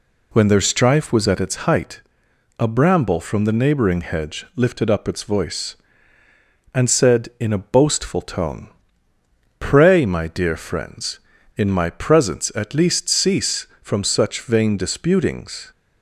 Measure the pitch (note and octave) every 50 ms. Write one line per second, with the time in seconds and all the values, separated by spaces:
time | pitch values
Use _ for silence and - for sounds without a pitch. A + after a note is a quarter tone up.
0 | _ _ _ _ _ _ - A#2 G#2+ G2+ G#2 G2 - - - - B2+ B2 C#3 D#3
1 | - - - A2+ G2+ G#2 F#2 F2 F#2+ F2+ - - - - D#3+ F#2+ - _ - -
2 | _ _ _ _ _ _ _ _ _ _ _ - A#2+ A2+ A2+ B2+ C#3 F3+ F#3+ F3
3 | B2 G2 F2 E2 - - - G#2 G#2 A2 A2 A2+ B2+ C#3+ D3+ C#3 A2+ F#2+ F2 F2
4 | E2+ - - D#2+ D#2 D2+ - - - _ _ B2+ B2 A#2 - - A#2 G#2+ G#2 F#2+
5 | - G2+ F2+ - - - G#2 G2+ E2+ - - - - - - _ _ _ _ _
6 | _ _ _ _ _ _ _ _ _ _ _ _ _ _ - C3 B2+ A#2+ - -
7 | C#3 B2+ A#2+ A#2 A#2 - _ _ A#2 G#2+ G#2+ F#2+ G2+ _ - B2+ D3 D3+ - -
8 | - - - F#2 - - - - F2 D2 B1+ - - - _ _ _ _ _ _
9 | _ _ _ _ _ _ _ _ _ _ _ _ - - - C#3 D#3 F#3 F#3+ F3
10 | C#3 G2 F2+ E2 E2 E2 _ - F2+ E2 D#2+ - - - - D#2+ G#1+ G1+ - -
11 | - - - _ _ _ _ _ _ _ _ - G#2+ G2 F#2+ F#2 E2+ E2+ - _
12 | - - D3+ D#3+ C3 F#2 D2 - - - - A2 G#2 _ - D3 F3 F3 - -
13 | - - - - - F#3+ G3 C3+ - - - - - _ _ _ _ - A#2+ G2+
14 | G2 - - - A2+ - - - - - A2+ A2+ A2 G#2+ G#2 F#2 F#2+ F2 - -
15 | - D#3+ F#3+ F#3+ C#3+ F2+ C2 B1 A#1 - - - - - _ _ _ _ _ _